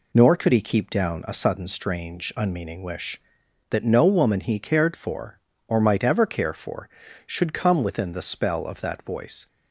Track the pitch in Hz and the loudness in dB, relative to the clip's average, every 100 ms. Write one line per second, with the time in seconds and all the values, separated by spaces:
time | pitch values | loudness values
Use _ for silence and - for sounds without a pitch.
0 | _ 117 120 170 170 117 - 113 95 101 | _ 6 8 6 2 2 2 -2 -2 -2
1 | 90 82 - - 110 87 87 - 101 87 | -2 -4 -6 0 0 0 -6 -6 -4 -6
2 | 85 87 - - 104 87 82 85 92 85 | -8 -10 -10 -4 -4 -4 -8 -10 -10 -8
3 | - - _ _ _ _ _ 110 113 113 | -10 -12 _ _ _ _ _ -2 4 6
4 | 170 196 123 98 90 107 - 156 165 - | 6 4 2 0 -2 -4 -2 0 0 -4
5 | - 78 55 - _ _ _ 110 107 101 | -8 -8 -10 -16 _ _ _ 2 4 2
6 | 120 185 220 - 80 - - - - _ | 2 2 0 0 -4 -6 -12 -12 -14 _
7 | - - - - 165 - 180 175 104 - | -20 -20 -10 -4 -2 0 0 2 0 -2
8 | 90 85 - - 101 85 - 92 90 85 | -6 -4 -6 -2 -2 -2 -6 -6 -8 -8
9 | - 82 50 - - _ _ | -8 -10 -8 -10 -12 _ _